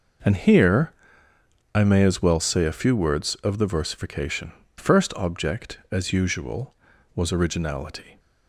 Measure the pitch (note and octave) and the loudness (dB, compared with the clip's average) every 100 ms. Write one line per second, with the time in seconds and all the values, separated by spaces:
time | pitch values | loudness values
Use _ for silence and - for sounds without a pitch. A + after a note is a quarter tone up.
0 | _ _ A2+ G2 - G3+ F#2 G#2 D#3+ _ | _ _ 0 2 6 6 6 2 0 _
1 | _ _ _ _ _ _ _ G#2+ G2+ G2 | _ _ _ _ _ _ _ 0 4 4
2 | G2 F#2 F2+ E2 - F#2 D#2 - B2+ A#2+ | 4 2 0 2 0 0 -2 0 -2 0
3 | D#2+ D2 - - G2+ G2+ G#2 E2 - - | 0 -2 -4 -6 -4 -2 -2 -2 -4 -8
4 | - - C#2+ - E2 - _ - - G3 | -10 -8 -6 -8 -10 -20 _ -6 2 2
5 | - - F2+ E2 D#2+ G2 - - _ F#2 | 2 -4 -6 -2 -4 -4 -10 -20 _ -6
6 | F2+ F#2 F#2 - C2 A1 C3 _ _ _ | -2 0 0 -4 -6 -8 -10 _ _ _
7 | _ - E2+ F2 E2+ F2+ D#2+ C#2 D2 - | _ -4 -2 0 0 -2 -4 -6 -10 -14
8 | - - _ _ | -20 -20 _ _